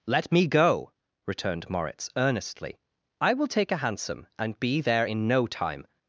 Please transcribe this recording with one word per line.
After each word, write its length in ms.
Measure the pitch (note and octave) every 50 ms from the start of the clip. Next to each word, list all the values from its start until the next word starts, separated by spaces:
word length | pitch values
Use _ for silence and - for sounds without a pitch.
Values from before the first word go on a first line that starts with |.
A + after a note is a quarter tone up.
| _
"Let 240 | - B2 D#3 - -
me 160 | E3 F3 F#3
go," 440 | D3 D#3 D3+ D#3+ E3+ B2 D2+ B1+ - _ _ _ _ _ _ _
returned 420 | - F#2+ - - G2+ F2 E2+ D#2 -
Moritz, 400 | F#2 F2 E2 C#2+ - _ - - _
earnestly. 640 | C3 B2+ C#3 B2+ G2+ - - - - - C2+ - _ _ _ _ _ _ _ _ _
"I 160 | D3 F#3+ B3+
will 100 | C4 D4+
take 260 | B3+ - A3 G3+ -
a 60 | G3
hansom 480 | D3+ C3+ A#2+ G2+ - - - D2+ - - _ _ -
and 200 | A2 A2+ A2 _
be 220 | C3 B2 C3+ D#3+
there 240 | C#3+ A#2+ A#2 A2+ A#2
in 240 | G#2 A2 A2 A2 A2
no 180 | B2+ C3 A#2+
time. 400 | G#2+ - - - D#2+ D2 C#2 C#2+ _ _ _ _